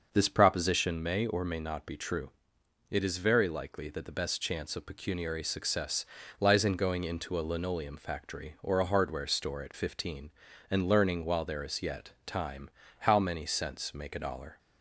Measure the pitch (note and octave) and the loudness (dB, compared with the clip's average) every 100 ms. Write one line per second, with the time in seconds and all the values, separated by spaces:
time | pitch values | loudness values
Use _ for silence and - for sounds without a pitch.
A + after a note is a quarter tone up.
0 | _ G2+ G2 - G2 F#2 F2 E2+ F2+ E2 | _ 2 4 8 8 8 0 2 0 0
1 | E2 F#2 A2+ F2+ F2+ E2 D#2 D2+ - D#2 | 0 0 0 -2 -2 -4 -4 -6 -8 -10
2 | - E2+ C#2 _ _ _ _ _ _ G2 | -4 -4 -4 _ _ _ _ _ _ 0
3 | F#2 F2+ G2 A#2 F#2+ D#2 C2+ - D2+ E2+ | 0 0 4 4 4 0 -8 -8 -6 -6
4 | D#2 D#2 F2 - - E2+ D2 - - - | -6 -4 -4 -4 -4 -4 -4 -8 -10 -8
5 | - F2+ E2 D#2+ D#2 - - E2+ D2+ - | -4 -2 -2 -4 -4 -4 -4 -4 -2 -6
6 | - - - - G2+ G2+ G#2 F2+ F#2 F2+ | -6 -16 -18 2 6 6 4 2 0 0
7 | E2+ E2 - F2 D#2+ E2+ F2+ F2 C#2+ D2+ | -2 -4 -2 -2 -2 -2 -2 -4 -4 -10
8 | - D2+ - D2 D#2 - - F#2 F#2 G2 | -8 -8 -8 -12 -12 -8 0 2 4 4
9 | E2+ D#2 C#2+ - D#2 C#2+ C#2+ - E2+ - | 4 0 -2 -2 -2 -6 -8 -6 -6 -4
10 | F2+ D2 D2+ _ - - - F#2+ F2+ G#2 | -8 -8 -12 _ -20 -20 -2 0 4 6
11 | F#2+ F2 E2 E2+ D#2+ D2 C#2+ - E2+ C#2+ | 4 0 0 0 0 -6 -6 -4 -4 -6
12 | - - - F#2+ D2+ C#2+ C2+ _ - - | -12 -16 -6 -4 -4 -8 -14 _ -20 0
13 | - G#2 F#2 E2 D2 - D#2 C#2 - D2 | 6 6 6 -2 -4 -4 -4 -6 -10 -8
14 | C#2+ - C2+ C2 C#2 - _ _ | -8 -6 -6 -6 -12 -16 _ _